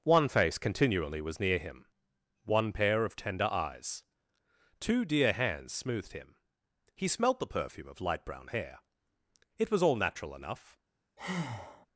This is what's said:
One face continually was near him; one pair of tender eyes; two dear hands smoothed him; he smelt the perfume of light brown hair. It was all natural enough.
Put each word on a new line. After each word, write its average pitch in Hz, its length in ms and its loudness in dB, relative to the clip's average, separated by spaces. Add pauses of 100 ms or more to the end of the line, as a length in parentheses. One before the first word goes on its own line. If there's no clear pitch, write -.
One 160 260 8
face 87 280 4
continually 90 640 0
was 78 180 -6
near 92 200 2
him; 69 260 -12 (580)
one 107 300 2
pair 107 320 2
of 101 100 -6
tender 98 280 -4
eyes; 80 600 -4 (760)
two 240 260 0
dear 147 260 4
hands 90 420 -2
smoothed - 400 -6
him; 67 240 -14 (580)
he 190 120 -4
smelt 247 300 2
the - 80 -4
perfume 71 420 -6
of 71 140 -14
light 85 240 -2
brown 65 220 -10
hair. 78 320 -6 (800)
It 220 100 -2
was 190 140 2
all 151 120 6
natural 85 380 -2
enough. 69 460 -12 (1160)